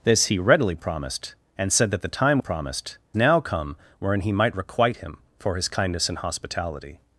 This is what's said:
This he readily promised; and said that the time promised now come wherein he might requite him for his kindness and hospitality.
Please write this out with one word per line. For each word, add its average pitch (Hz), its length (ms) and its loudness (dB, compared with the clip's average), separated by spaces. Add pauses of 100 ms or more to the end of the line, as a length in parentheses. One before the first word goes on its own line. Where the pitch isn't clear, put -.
This 113 240 4
he 101 120 0
readily 110 340 4
promised; 78 640 -8 (240)
and 98 120 0
said 110 200 4
that 98 100 -2
the 87 60 -8
time 135 320 2
promised 78 640 -4 (180)
now 147 240 4
come 76 340 -4 (240)
wherein 101 220 0
he 104 120 -2
might 101 240 2
requite 117 440 0
him 80 200 -14 (200)
for 90 180 -2
his 90 140 -4
kindness 90 400 -2
and 85 80 -6
hospitality. 80 800 -8 (180)